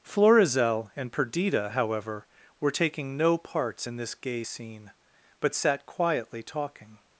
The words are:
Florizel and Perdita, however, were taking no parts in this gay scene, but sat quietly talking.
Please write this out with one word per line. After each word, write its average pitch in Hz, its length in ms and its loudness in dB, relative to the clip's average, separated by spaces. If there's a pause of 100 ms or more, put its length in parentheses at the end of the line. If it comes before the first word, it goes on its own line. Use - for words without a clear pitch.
Florizel 131 920 4
and 127 160 -6
Perdita, 135 600 0
however, 107 540 -2 (320)
were 143 120 2
taking 139 460 -2
no 165 220 4
parts 131 500 -4
in 120 100 -8
this 120 180 -8
gay 120 300 -6
scene, 110 500 -12 (480)
but 143 140 0
sat 139 320 0
quietly 139 560 -2
talking. 113 560 -8 (220)